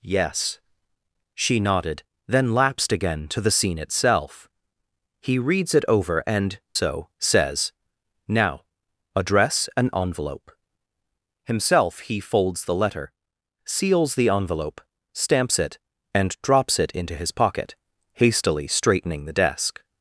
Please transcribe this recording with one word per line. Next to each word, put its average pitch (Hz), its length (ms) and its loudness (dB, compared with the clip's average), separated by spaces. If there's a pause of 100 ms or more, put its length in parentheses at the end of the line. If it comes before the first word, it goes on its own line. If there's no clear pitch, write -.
"Yes," - 580 -2 (760)
she - 240 0
nodded, 92 440 0 (240)
then 127 260 2
lapsed 135 380 0
again 82 380 -2
to - 120 -4
the 101 100 0
scene 87 260 0
itself. 80 720 -2 (720)
"He 127 160 0
reads 165 380 0
it 147 120 4
over 90 380 0
and 98 340 -2 (140)
so 82 460 -4
says, 71 540 0 (540)
'Now, 104 380 -2 (500)
address 101 600 2
an 123 180 0
envelope.' 80 560 -6 (920)
Himself 113 540 0
he 107 200 -6
folds 95 460 0
the 90 100 -2
letter, 92 380 -4 (520)
seals 180 500 0
the 120 140 2
envelope, 85 520 -2 (320)
stamps - 460 0
it, 80 200 -4 (360)
and 98 260 2
drops - 380 2
it 80 140 2
into 87 220 -6
his 87 160 -6
pocket, - 440 -2 (400)
hastily 85 520 2
straightening 85 580 0
the 78 120 -4
desk. - 440 0 (200)